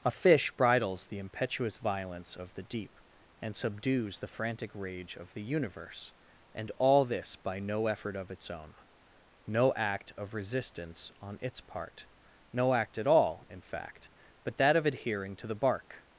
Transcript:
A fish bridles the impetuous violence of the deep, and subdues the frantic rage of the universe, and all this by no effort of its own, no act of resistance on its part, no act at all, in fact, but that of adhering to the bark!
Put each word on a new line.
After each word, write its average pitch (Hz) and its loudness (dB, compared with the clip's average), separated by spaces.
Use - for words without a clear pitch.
A 127 2
fish - 6
bridles 117 4
the 104 -8
impetuous 107 -4
violence 95 -4
of 90 -10
the 104 -8
deep, 104 -6
and 110 -6
subdues 113 0
the 98 -8
frantic 113 -6
rage 92 -8
of - -16
the 104 -8
universe, 107 -6
and 113 -8
all 135 8
this 117 -4
by 98 -6
no 104 0
effort 101 -2
of 95 -8
its - -10
own, 78 -12
no 120 4
act 101 -2
of 101 -8
resistance 101 -6
on 101 -10
its - -6
part, - -10
no 127 4
act 113 -2
at 107 -2
all, 104 4
in 92 -12
fact, - -10
but - -6
that 143 6
of 156 4
adhering 104 -2
to 110 -10
the 110 -2
bark! 113 0